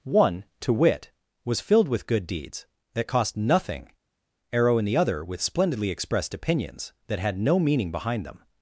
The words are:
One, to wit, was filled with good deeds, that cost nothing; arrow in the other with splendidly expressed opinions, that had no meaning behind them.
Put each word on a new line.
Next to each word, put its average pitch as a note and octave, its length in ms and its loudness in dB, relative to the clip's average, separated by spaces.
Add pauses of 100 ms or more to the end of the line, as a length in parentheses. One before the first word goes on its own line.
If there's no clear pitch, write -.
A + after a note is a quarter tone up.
One, C3 420 2 (160)
to B2 120 0
wit, A#2 380 2 (340)
was A#2+ 160 -2
filled G#3+ 260 4
with A#2+ 200 -2
good G#2+ 180 0
deeds, D#2+ 400 -8 (300)
that A#2 120 -2
cost A#2+ 300 0
nothing; G#2+ 520 0 (640)
arrow A#2+ 240 4
in A2 80 0
the G#2 120 0
other F2+ 280 0
with F2+ 160 -8
splendidly B2 500 -2
expressed - 440 -4
opinions, - 580 -4 (140)
that G2+ 120 -4
had F#2+ 200 -4
no C#3+ 200 2
meaning C#3+ 320 0
behind F2 360 -6
them. - 160 -18 (180)